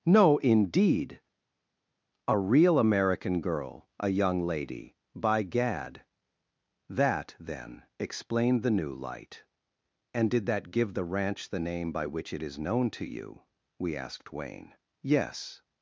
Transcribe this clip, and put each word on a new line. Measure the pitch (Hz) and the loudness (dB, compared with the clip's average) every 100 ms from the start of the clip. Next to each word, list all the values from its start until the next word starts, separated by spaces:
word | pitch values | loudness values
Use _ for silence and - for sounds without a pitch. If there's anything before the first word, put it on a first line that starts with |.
No, | - 214 180 147 | 8 8 8 6
indeed! | 135 110 95 165 202 101 65 - _ _ _ _ _ _ _ _ _ _ - | 6 6 4 4 4 2 -2 -10 _ _ _ _ _ _ _ _ _ _ -2
A | 107 | 0
real | 95 131 180 151 | 4 4 6 6
American | 113 101 95 92 101 90 | 4 4 2 0 0 -2
girl, | 90 78 67 64 _ _ | 0 -4 -6 -12 _ _
a | 101 | -2
young | 95 95 90 87 | 0 0 0 -2
lady, | 80 67 60 53 _ _ | -4 -6 -10 -14 _ _
by | - 110 110 | -4 0 0
Gad!'" | 95 117 123 82 64 64 _ _ _ _ _ _ _ _ _ | 0 -2 -2 -4 -8 -16 _ _ _ _ _ _ _ _ _
That, | 101 139 85 73 - | 0 0 0 -6 -14
then, | 82 71 58 60 _ _ | -10 -10 -10 -16 _ _
explained | 107 - - 117 120 123 | -8 -8 -4 0 2 2
the | 120 | 2
new | 104 76 | 0 -2
light. | 65 65 58 55 - _ _ _ _ _ _ _ | -8 -10 -12 -16 -20 _ _ _ _ _ _ _
"And | 120 113 | -2 2
did | 120 101 | 2 0
that | 104 87 | -4 -2
give | 113 110 | -2 0
the | 98 | -2
ranch | 87 98 98 101 - | -2 -2 -2 -4 -6
the | 92 | -4
name | 85 87 85 | -4 -2 -4
by | 78 76 | -4 -4
which | 80 78 | -6 -6
it | 80 | -8
is | 76 71 | -8 -6
known | 78 117 123 | -2 0 -2
to | - 78 | -4 -10
you?" | 57 52 53 _ _ _ _ | -8 -12 -16 _ _ _ _
we | 90 73 | -4 -4
asked | 64 - - | -10 -14 -12
Wayne. | 71 69 50 50 _ _ _ | -10 -10 -12 -18 _ _ _
"Yes. | 135 143 65 - - - _ _ | 0 0 0 -8 -14 -18 _ _